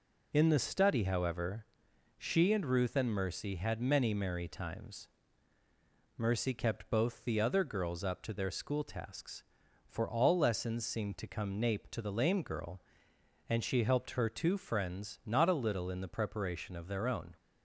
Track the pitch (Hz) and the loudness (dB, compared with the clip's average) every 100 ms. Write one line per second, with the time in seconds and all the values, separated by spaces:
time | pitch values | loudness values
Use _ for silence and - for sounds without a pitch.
0 | _ _ _ 143 160 151 - - 196 143 | _ _ _ 4 6 4 2 2 4 4
1 | 95 92 87 85 87 107 - _ _ _ | 2 2 0 0 -4 -4 -10 _ _ _
2 | _ _ - 165 185 214 151 127 123 139 | _ _ 0 2 4 2 2 2 4 2
3 | 127 104 95 - 101 92 104 113 127 143 | 0 2 0 -2 -4 -2 -2 0 2 2
4 | 120 104 95 87 87 - 85 82 85 - | 2 0 0 -2 -4 -6 -6 -6 -10 -14
5 | - _ _ _ _ _ _ _ _ _ | -18 _ _ _ _ _ _ _ _ _
6 | _ - 113 120 - 123 117 104 - 110 | _ -2 0 2 0 0 0 0 0 2
7 | 117 - - 107 117 190 151 101 87 85 | 2 -2 -2 2 2 2 0 -2 -2 -2
8 | 95 90 - 101 95 - - 147 147 - | -2 -4 -6 -4 -2 -4 -4 -4 -4 -8
9 | 87 - - - _ _ _ _ _ - | -10 -14 -14 -16 _ _ _ _ _ -4
10 | 110 113 135 180 135 110 120 117 - 113 | -2 4 4 6 2 2 -2 -2 -4 -4
11 | 101 98 - - 101 98 117 107 - - | -4 -6 -8 -4 -2 0 0 0 -4 -6
12 | 104 101 143 196 - 80 82 90 _ _ | -4 0 2 0 -2 -6 -6 -10 _ _
13 | _ _ _ _ - 117 - 127 110 127 | _ _ _ _ -2 -2 2 0 2 0
14 | - - 117 - 165 196 - 107 92 90 | 0 -2 -2 0 0 0 -2 -2 -2 -4
15 | 101 - - 120 170 165 113 95 90 92 | -8 -10 -2 2 2 2 0 0 -2 -4
16 | 92 - 107 107 95 85 - 87 85 98 | -4 -4 -4 -2 -4 -4 -6 -10 -6 -4
17 | 120 101 87 85 _ _ | -2 -4 -6 -18 _ _